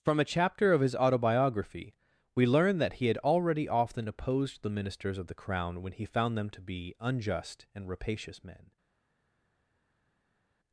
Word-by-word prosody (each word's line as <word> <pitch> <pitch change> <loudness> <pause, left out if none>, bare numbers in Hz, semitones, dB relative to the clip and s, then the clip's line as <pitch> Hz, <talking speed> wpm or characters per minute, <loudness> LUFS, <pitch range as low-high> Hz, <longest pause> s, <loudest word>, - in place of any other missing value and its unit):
From 155 -1 +3
a 150 - +5
chapter 185 +4 +3
of 160 - +5
his 130 -2 +2
autobiography 125 -3 +2 0.4
we 125 0 +5
learn 170 +8 +5
that - - +1
he 125 - -1
had 110 - +1
already 160 0 +2
often 120 -1 0
opposed 130 +5 -3
the 105 - -3
ministers 100 -1 -5
of 90 - -8
the 85 - -12
crown 90 -2 -5
when 95 - -8
he 105 +4 -8
found 115 +2 0
them 105 -1 -3
to 95 - -17
be 90 -1 -10
unjust 120 -2 -4
and 100 -2 -12
rapacious 105 +4 -7
men. - - -20
115 Hz, 160 wpm, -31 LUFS, 100-135 Hz, 0.4 s, a